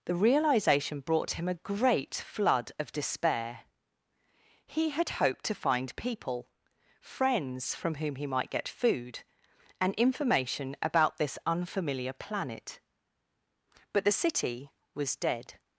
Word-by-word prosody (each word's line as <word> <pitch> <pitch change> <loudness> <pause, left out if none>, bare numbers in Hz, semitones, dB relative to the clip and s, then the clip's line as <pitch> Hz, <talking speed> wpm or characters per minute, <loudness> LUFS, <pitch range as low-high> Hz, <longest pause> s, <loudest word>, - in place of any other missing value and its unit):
The 175 - 0
realization 220 - +4
brought 160 +3 0
him 170 - -3
a 180 - +1
great 200 - +1
flood - - +1
of - - -4
despair. 115 +1 -1 1.0
He 320 0 0
had 330 +3 0
hoped - - +1
to 215 - 0
find 125 -5 0
people 125 - -4 0.5
friends, 155 - -1
from 165 -2 -3
whom 150 -1 -3
he 145 +2 -5
might 130 -2 -1
get - - -2
food, 125 - 0 0.6
and 185 +1 +1
information 215 - +2
about 160 -2 +3
this 150 -3 -2
unfamiliar 165 -7 -1
planet. 135 - -6 1.1
But 200 - +1
the 205 - +5
city 140 - 0 0.2
was 145 -3 -1
dead. - - -3
160 Hz, 125 wpm, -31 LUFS, 130-215 Hz, 1.1 s, the